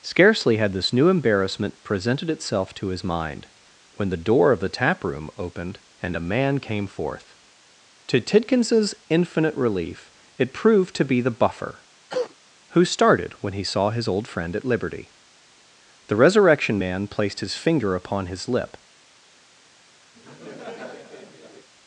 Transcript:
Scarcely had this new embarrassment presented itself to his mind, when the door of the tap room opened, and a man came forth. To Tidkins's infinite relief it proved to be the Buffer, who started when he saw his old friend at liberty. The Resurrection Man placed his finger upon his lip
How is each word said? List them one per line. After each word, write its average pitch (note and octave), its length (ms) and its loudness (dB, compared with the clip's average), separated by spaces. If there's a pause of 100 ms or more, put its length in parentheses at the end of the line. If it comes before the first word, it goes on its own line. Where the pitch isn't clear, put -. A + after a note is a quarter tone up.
Scarcely F3 540 4
had G#2+ 160 0
this F#2 180 -2
new C3+ 180 4
embarrassment G#2+ 720 0
presented A#2 460 -2
itself A2 460 -4
to - 120 -8
his F#2 160 -6
mind, D#2+ 440 -6 (500)
when G2+ 120 -2
the F2+ 80 -2
door A#2 340 4
of G#2+ 80 2
the F#2 100 -4
tap D3 340 -2
room D#2 340 -6
opened, F2+ 420 -10 (220)
and F2+ 140 -4
a E2+ 140 -6
man C3+ 280 0
came G#2 300 -6
forth. - 480 -10 (720)
To B2+ 140 2
Tidkins's A3+ 760 2 (140)
infinite D#3+ 460 2
relief F#2 560 -2 (260)
it B2+ 160 0
proved G#3 420 0
to D#3+ 100 0
be C3 140 0
the B2 120 -2
Buffer, - 520 -2 (880)
who F3 140 4
started F3 560 2
when G2 140 -6
he G2 100 -6
saw G2+ 260 0
his A#2 180 -4
old G#2 200 -2
friend F2 260 -6
at G#2+ 120 -6
liberty. F#2+ 460 -4 (960)
The G#2 100 0
Resurrection B2 600 6
Man F#2 300 -2
placed G2+ 340 -4
his G2+ 140 -8
finger A#2+ 400 0
upon F#2+ 320 -4
his F#2 220 -10
lip - 300 -4 (3000)